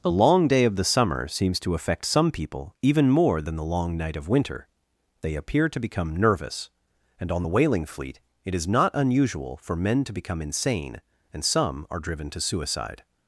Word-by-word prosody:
The 180 -2 +1
long 175 -2 +7
day 135 -3 +5
of 110 -5 +2
the 95 - 0
summer - - +2
seems 90 -2 -1
to 90 -1 -2
affect 80 - -3
some 155 +2 +4
people 80 - -9
even 140 0 +5
more 155 - +4
than 80 +1 -7
the 80 +1 -6
long 85 -1 -2
night 80 -1 -5
of 75 -1 -9
winter; 130 +4 0 0.5
they 80 -1 -4
appear 145 - 0
to 145 -6 -5
become 85 -7 -5
nervous, 105 +1 0 0.5
and 90 -1 -6
on 85 +1 -2
the 80 -2 -4
whaling 135 - +3
fleet 65 -3 -11 0.2
it 95 - -5
is 90 0 -3
not - - +4
unusual 125 - 0
for 90 - -7
men 110 +11 +1
to 115 - -10
become 90 -3 -7
insane, 75 -3 -3 0.3
and - - -8
some 75 +4 +1
are 85 - -5
driven 80 -2 -8
to - - -10
suicide. - - -3
90 Hz, 200 wpm, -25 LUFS, 80-135 Hz, 0.5 s, long